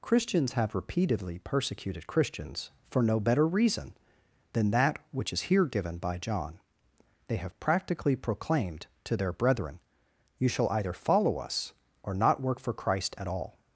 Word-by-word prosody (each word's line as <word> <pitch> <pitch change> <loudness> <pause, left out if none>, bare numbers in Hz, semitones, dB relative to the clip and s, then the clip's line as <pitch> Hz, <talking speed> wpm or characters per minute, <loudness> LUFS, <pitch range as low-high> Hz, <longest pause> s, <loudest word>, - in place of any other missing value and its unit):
Christians 190 - +2
have 110 -3 0
repeatedly 95 - -1
persecuted 100 - -3
Christians - - -2 0.2
for 130 - +2
no 110 -1 +3
better 120 +8 +4
reason 210 +6 +1 0.6
than 105 -3 +2
that 130 +6 +4
which 130 -2 -3
is - - -1
here 190 +1 +5
given 95 - -3
by 90 0 -3
John. 90 -3 -4 0.7
They - - -1
have 90 +1 -9
practically 160 -3 +1
proclaimed 110 - -2 0.2
to - - 0
their 95 -2 -1
brethren, 95 - +1 0.6
"you 130 - +3
shall 120 -1 +2
either 105 -5 -1
follow 90 - +3
us, - - -3 0.3
or 100 - -4
not 110 +7 +4
work 130 -1 -1
for 120 - -3
Christ 95 -2 -1
at - - -7
all." - - -5
115 Hz, 155 wpm, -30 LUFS, 95-140 Hz, 0.7 s, here